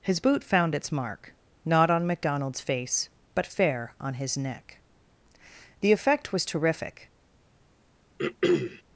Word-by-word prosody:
His 190 -3 0
boot 270 +9 +2
found 170 -5 +3
its 145 - -4
mark, 125 -8 -6 0.3
not 165 +1 +6
on 170 0 +2
Macdonald's 145 -6 -2
face, 125 -2 -1 0.3
but - - +1
fair 120 -1 0
on 135 0 -5
his 135 +1 -3
neck. 135 -4 -8 1.0
The 200 - +5
effect 280 +7 +3
was 185 -4 0
terrific. 165 -1 -2
160 Hz, 120 wpm, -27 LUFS, 135-175 Hz, 1.0 s, not